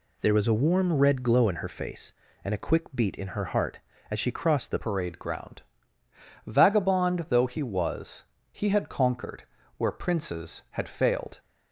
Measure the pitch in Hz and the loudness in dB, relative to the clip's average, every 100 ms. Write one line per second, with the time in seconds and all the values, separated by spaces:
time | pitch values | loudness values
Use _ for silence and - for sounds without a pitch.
0 | _ _ 107 107 107 110 147 185 180 151 | _ _ 2 2 2 2 4 2 2 4
1 | 139 135 123 123 110 85 87 - 62 - | 4 4 2 4 4 0 -8 -6 -8 -8
2 | - _ _ _ 98 104 - 165 - 127 | -14 _ _ _ -6 -4 0 0 0 -2
3 | 104 - 95 107 92 117 78 - _ _ | -2 -2 -6 -4 -2 0 -2 -6 _ _
4 | _ 110 123 - 165 147 - 90 120 98 | _ -4 -2 -2 0 0 0 -4 -2 -2
5 | 90 82 85 80 - - _ _ _ _ | -4 -6 -8 -6 -8 -18 _ _ _ _
6 | _ _ - - - 117 180 208 185 185 | _ _ -20 -16 -2 4 6 4 2 2
7 | 180 180 156 123 123 160 131 92 80 78 | 0 -2 0 2 2 -2 -2 0 -2 -4
8 | - - _ _ _ - 208 202 156 - | -10 -16 _ _ _ -4 0 0 -2 0
9 | 127 120 - - - _ _ _ 110 - | 0 0 -6 -10 -18 _ _ _ -4 -2
10 | - 170 - 82 82 - _ - - - | -2 0 -2 -6 -6 -12 _ -8 -8 0
11 | 127 95 - - _ _ _ | 0 0 -4 -16 _ _ _